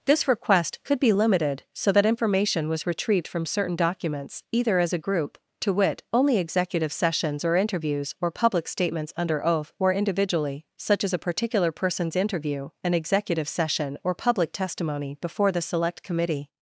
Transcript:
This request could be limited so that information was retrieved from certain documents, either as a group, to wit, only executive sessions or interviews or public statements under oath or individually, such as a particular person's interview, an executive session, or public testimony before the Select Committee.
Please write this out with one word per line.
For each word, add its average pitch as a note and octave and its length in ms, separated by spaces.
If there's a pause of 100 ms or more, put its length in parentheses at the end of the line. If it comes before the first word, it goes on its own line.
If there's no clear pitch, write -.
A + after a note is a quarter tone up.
This D4+ 220
request G3+ 560
could C#4 160
be A#3 140
limited F#3 520 (100)
so - 180
that G3+ 140
information G3+ 640
was D#3+ 160
retrieved F3 420
from E3 180
certain F#3 300
documents, D#3+ 760
either A3+ 280
as F3 140
a D#3+ 100
group, F3 340 (220)
to F#3+ 140
wit, F3+ 300 (100)
only C4 240
executive E3+ 540
sessions D#3+ 520
or E3+ 120
interviews D3+ 680
or E3+ 100
public F#3 340
statements D#3+ 520
under E3 280
oath D#3 320
or F#3+ 140
individually, F3+ 760 (120)
such - 260
as F#3 80
a F3+ 60
particular F3+ 520
person's F3 460
interview, D3 540 (120)
an F3 120
executive E3 540
session, D3 540
or F3+ 120
public A3 400
testimony D3 680
before G3 320
the F3 100
Select E3+ 400
Committee. E3 480 (180)